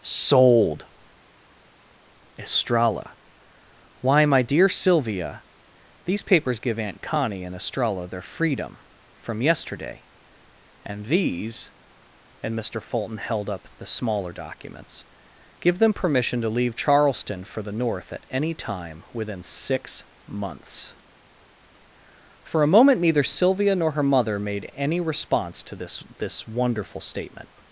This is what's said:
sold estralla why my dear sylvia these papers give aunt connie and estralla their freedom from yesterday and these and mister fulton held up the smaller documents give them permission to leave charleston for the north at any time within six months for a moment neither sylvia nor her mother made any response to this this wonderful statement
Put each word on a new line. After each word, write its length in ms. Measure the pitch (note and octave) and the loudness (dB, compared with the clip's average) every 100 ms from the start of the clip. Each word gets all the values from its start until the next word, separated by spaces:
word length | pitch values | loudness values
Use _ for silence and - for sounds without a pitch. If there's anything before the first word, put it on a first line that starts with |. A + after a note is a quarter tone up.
sold 800 | - - - C3+ B2+ A#2+ F#2+ D2+ - - - _ _ _ _ _ _ _ _ _ _ _ _ - | 0 2 6 8 8 8 4 0 -10 -20 -20 _ _ _ _ _ _ _ _ _ _ _ _ -14
estralla 720 | - - - A#2 A#2 F2+ - - _ _ - _ _ - - _ | -4 -2 0 2 2 0 -10 -20 _ _ -20 _ _ -20 -20 _
why 240 | B2+ D3 | 2 4
my 180 | D3+ C3+ | 6 4
dear 260 | A#2+ C#3+ F#3 | 4 4 4
sylvia 720 | - F#3 E3+ A#2 F#2+ D#2 - - _ _ _ - _ | 4 4 4 2 -4 -4 -8 -18 _ _ _ -20 _
these 180 | - G3 | -4 -4
papers 360 | - E3 - A#2 | 2 2 2 -2
give 200 | B2+ A2 | -2 -2
aunt 220 | G#2+ D#2 | -4 -8
connie 440 | - D#3 A#2+ F#2+ | -4 -2 0 -4
and 100 | F2+ | -6
estralla 520 | F2+ - - A#2 F#2+ F2+ | -6 -6 -2 -2 -2 -6
their 160 | F#2 | -8
freedom 560 | - - E3 A#2+ C#2 G1+ - - _ _ | -10 -4 -2 -2 -6 -10 -20 -20 _ _
from 220 | - G#2+ | -8 -2
yesterday 640 | C3+ E3 - F#2 C2+ A1+ - - - - - _ _ _ | 0 0 -4 -8 -10 -12 -20 -20 -20 -20 -20 _ _ _
and 220 | - G#2 G#2+ | -12 -10 -2
these 640 | F3 E3 F2 A2 A2+ - _ _ _ _ _ _ _ | 0 0 -4 -4 -4 -4 _ _ _ _ _ _ _
and 120 | A#2 | -6
mister 240 | A2+ G#2+ A2 | -4 -6 -8
fulton 380 | - A#2+ G#2 G#2+ | -4 -4 -4 -8
held 320 | - A2 G#2 | -4 -4 -4
up 200 | F#2+ - - | -8 -10 -10
the 80 | G2+ | -6
smaller 460 | - A#2 G#2+ F2+ | -2 -2 -2 -4
documents 760 | F2 D2+ - G1+ - - - - - - _ - _ | -8 -12 -14 -16 -16 -14 -14 -16 -20 -20 _ -20 _
give 180 | F3 F3+ | 0 4
them 160 | A3 | 2
permission 480 | G#3 F3 C3+ A#2+ B2 | 2 2 2 2 -2
to 80 | A2+ | 0
leave 260 | A2+ B2 A2+ | 0 0 0
charleston 680 | - C#3+ D3 C3 - F#2+ | 2 4 4 0 -6 -8
for 200 | F#2 - | -8 -8
the 100 | G#2 | -6
north 400 | G#2+ B2 F#2 - | -2 -2 -2 -6
at 140 | F2+ - | -12 -6
any 240 | B2+ D#3 | -4 -2
time 500 | D#3+ - F#2+ E2+ D#2+ - | -4 -6 -6 -8 -12 -10
within 280 | A#2 G#2+ F#2 | -6 -6 -4
six 640 | - - - C3 - - - _ - | -4 -4 -2 -2 -2 -8 -10 _ -12
months 680 | G#2 G2 D2+ - - - - _ _ _ _ _ _ _ _ _ _ - - - - | -6 -6 -8 -6 -6 -6 -14 _ _ _ _ _ _ _ _ _ _ -20 -20 -20 -20
for 200 | - D#3+ | -2 2
a 120 | D3+ | 6
moment 260 | F#3+ C4+ A3 | 8 8 6
neither 220 | E3+ D3+ | 4 4
sylvia 520 | C3+ - F3+ F#3+ G3+ | 2 2 2 4 2
nor 180 | F#3+ D#3+ | 2 0
her 100 | D3 | 2
mother 360 | C#3 C3+ A2 G#2 | 4 4 2 -2
made 320 | G#2 G2+ - C3+ | -2 -4 -6 -4
any 240 | C#3 F3 | -2 0
response 640 | E3 D3 - B2+ F#2 - | -2 -4 0 -2 0 -6
to 140 | - F#2+ | -8 -8
this 280 | F2+ - - - | -8 -8 -12 -8
this 280 | G2+ - - | -4 -4 -4
wonderful 540 | A2+ B2 G#2+ F#2+ F#2+ | -2 0 0 -6 -8
statement 480 | - G2+ E2 - - - _ | -6 -6 -10 -14 -18 -20 _